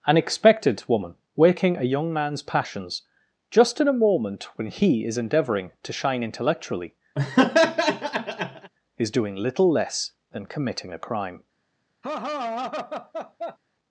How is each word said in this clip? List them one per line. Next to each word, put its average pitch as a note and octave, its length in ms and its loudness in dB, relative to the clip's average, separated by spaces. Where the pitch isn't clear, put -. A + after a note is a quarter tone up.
'An D3+ 100 6
expected E3 680 4
woman G2 280 0
waking F3+ 420 4
a - 60 -2
young C3+ 280 -2
man's D3 300 -4
passions - 600 -6
just A#3 280 6
in D4 80 4
a C#4 60 2
moment E3+ 520 0
when A2 100 -6
he A2+ 380 2
is A2+ 120 -4
endeavouring A2+ 540 0
to - 80 -12
shine B2+ 320 -2
intellectually, A2+ 720 -4
is A2 140 -2
doing G#2 240 -2
little C3 360 2
less - 420 -2
than G#2 140 -10
committing A2 460 -6
a E2 60 -12
crime.' G2 440 -8